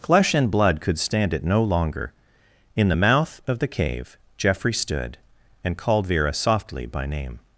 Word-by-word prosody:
Flesh 190 +3 +5
and 140 -7 +3
blood 100 -7 +3
could 95 -5 -1
stand 100 +3 0
it 80 - -3
no 100 +7 +3
longer; 85 -7 -2 0.6
in 105 -2 +3
the 90 - +2
mouth 130 - +3
of 125 -3 -1
the - - 0
cave 60 0 -5 0.2
Geoffrey 100 +4 +1
stood 60 - -3 0.5
and 90 -1 -3
called 105 -1 +1
Vera 80 -5 +1
softly 100 - -1
by 65 - -7
name. 70 -4 -8
95 Hz, 175 wpm, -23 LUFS, 75-110 Hz, 0.6 s, Flesh